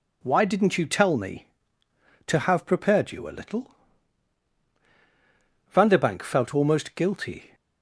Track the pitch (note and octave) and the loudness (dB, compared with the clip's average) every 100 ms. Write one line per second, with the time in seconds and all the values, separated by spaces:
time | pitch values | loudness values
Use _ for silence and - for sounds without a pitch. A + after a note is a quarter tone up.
0 | _ _ B2+ D#3 G#3 G3 G3 - D3 - | _ _ -2 0 0 2 0 0 -2 2
1 | G3 C3+ F#2+ - _ _ _ _ _ _ | 2 2 -4 -10 _ _ _ _ _ _
2 | _ _ - D#3 - F3 - F3+ - G3+ | _ _ -2 0 2 0 2 0 4 2
3 | - - - - - A3 - _ _ _ | 0 -8 -12 -12 -8 -8 -8 _ _ _
4 | _ _ _ _ _ _ _ _ _ _ | _ _ _ _ _ _ _ _ _ _
5 | _ _ _ _ _ _ _ - G#3+ F3 | _ _ _ _ _ _ _ 2 4 4
6 | B2+ F#2 - C#3 A#2 D3 D3 D3+ - - | 2 -2 -2 -2 0 0 0 0 -4 -4
7 | F3 G#3 - - - _ _ _ | -4 -4 -10 -12 -18 _ _ _